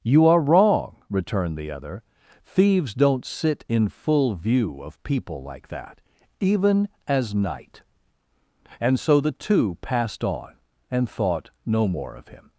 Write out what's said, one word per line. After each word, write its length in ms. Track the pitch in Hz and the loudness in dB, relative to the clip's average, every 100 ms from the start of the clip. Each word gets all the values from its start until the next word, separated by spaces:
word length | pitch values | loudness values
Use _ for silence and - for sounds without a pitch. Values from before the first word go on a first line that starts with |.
'You 220 | 113 143 | 4 6
are 160 | 160 170 | 6 4
wrong,' 560 | 143 170 214 120 62 - _ | 4 4 4 2 -4 -16 _
returned 480 | 98 92 101 87 78 | -4 -2 -2 -2 -4
the 140 | 76 | -8
other, 320 | 71 71 98 _ _ _ _ | -10 -10 -12 _ _ _ _
'thieves 500 | _ - 202 190 139 | _ 0 2 2 -2
don't 320 | 107 139 131 - | 0 2 2 -6
sit 380 | - 160 147 - | -4 -4 -4 -2
in 200 | 117 104 | 0 0
full 460 | - - 151 131 | -2 -2 0 0
view 480 | 92 95 127 98 69 | -2 0 0 0 -6
of 200 | 71 - | -14 -14
people 380 | - 139 - 73 | -6 -4 -4 -10
like 260 | 67 69 - | -10 -14 -12
that, 320 | 71 60 - _ _ _ _ | -12 -12 -20 _ _ _ _
even 480 | 190 202 202 202 202 _ - | 0 2 2 2 0 _ -2
as 280 | 139 113 | -2 0
night.' 480 | 101 98 69 - - _ _ _ _ _ _ _ _ _ - | -2 -2 -6 -14 -20 _ _ _ _ _ _ _ _ _ -4
And 180 | 120 131 | 0 0
so 220 | - 147 | 2 2
the 120 | 147 | 2
two 440 | - - 202 107 87 | -6 0 0 0 -4
passed 420 | - 127 113 - | -4 -2 -4 -4
on, 300 | 107 71 - _ _ _ _ | -4 -4 -10 _ _ _ _
and 180 | 127 123 | -4 -4
thought 420 | - 101 82 - _ - | -2 -2 -2 -6 _ -4
no 200 | 110 104 | 0 0
more 300 | 80 65 58 | -2 -6 -12
of 120 | - | -18
him. 200 | - _ | -20 _